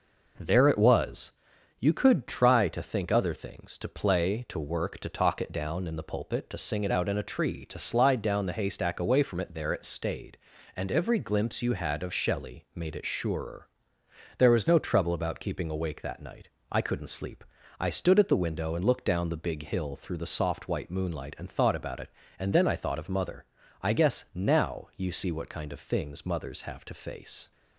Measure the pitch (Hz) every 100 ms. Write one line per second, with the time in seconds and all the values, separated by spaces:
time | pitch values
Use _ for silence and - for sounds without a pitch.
0 | _ _ _ - 80 110 143 - 110 107
1 | 78 - - _ _ _ _ _ 143 -
2 | 262 185 - - 123 123 92 87 - 107
3 | 90 110 92 - - - - - - -
4 | 101 90 87 110 123 82 73 82 87 -
5 | 95 - 90 - - 85 76 87 90 80
6 | - - - 127 - - - 107 101 104
7 | 90 101 104 - 151 85 67 - - 117
8 | 135 127 101 101 95 85 98 - 90 87
9 | 90 135 143 90 92 82 78 82 - -
10 | 110 71 57 - _ - - - 98 -
11 | 185 233 110 104 113 - 120 110 82 76
12 | 90 - - 80 67 62 _ - 82 67
13 | - - 113 85 60 53 - _ _ _
14 | _ - - - 127 117 127 170 - 107
15 | 85 85 82 71 107 85 82 78 80 76
16 | - - 69 - - _ _ 110 - 78
17 | 73 - - - - _ - - 92 -
18 | 180 196 196 117 85 78 80 85 98 123
19 | - 87 87 80 87 78 76 92 73 69
20 | - 85 82 - 92 87 - 80 - 95
21 | 92 78 69 - 95 - 123 82 71 64
22 | - _ - - 98 151 180 85 76 73
23 | - 92 92 - - _ _ _ 98 113
24 | 190 - - 90 101 156 78 53 50 -
25 | 92 - 92 78 69 80 76 73 - 117
26 | 73 71 87 85 69 - - 67 - -
27 | - 50 50 - - _ _